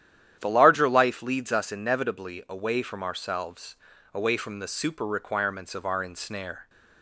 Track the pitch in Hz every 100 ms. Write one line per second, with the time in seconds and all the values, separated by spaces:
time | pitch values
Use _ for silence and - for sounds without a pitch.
0 | _ _ - _ 104 113 151 147 143 127
1 | 127 - 120 131 120 113 - 101 110 127
2 | 123 95 92 87 - 95 107 120 120 101
3 | 92 90 - 90 85 90 - - - -
4 | _ 101 110 117 - 101 92 - 156 160
5 | 110 104 - 104 101 95 90 98 92 95
6 | 92 87 - 104 92 - - _ _ _